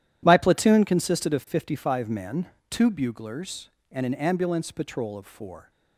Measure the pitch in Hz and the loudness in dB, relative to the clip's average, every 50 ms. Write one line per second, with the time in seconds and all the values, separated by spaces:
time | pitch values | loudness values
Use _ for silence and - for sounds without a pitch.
0 | _ _ _ _ - 175 175 180 - 185 165 - - 220 214 220 202 - 180 175 | _ _ _ _ 6 6 6 8 6 4 2 4 4 4 6 6 4 4 2 0
1 | - - 175 - - 170 147 131 - - - 165 - - 139 - - 147 131 127 | 2 0 -4 -2 -2 -2 -2 -2 -4 -4 -6 -6 -4 -4 -10 -6 -2 -2 -2 -2
2 | 120 107 113 104 92 92 117 175 180 - _ _ _ _ - - 233 240 202 147 | -2 -4 -6 -6 -6 -6 -6 -8 -8 -8 _ _ _ _ 0 2 2 2 2 -2
3 | 131 120 110 - 113 107 113 147 185 - - - - _ _ _ _ _ - 131 | -6 -6 -6 -10 -14 -12 -12 -12 -12 -12 -14 -16 -16 _ _ _ _ _ -8 -6
4 | 127 123 135 - 143 170 180 175 185 175 175 165 160 - - - 151 - - 143 | -4 -4 -4 -2 -2 -2 -2 -2 -2 -2 -4 -4 -6 -8 -10 -10 -10 -8 -6 -8
5 | 117 107 104 101 95 - - - 113 95 87 80 - _ _ _ _ _ _ | -8 -8 -8 -12 -14 -18 -18 -16 -16 -16 -16 -18 -20 _ _ _ _ _ _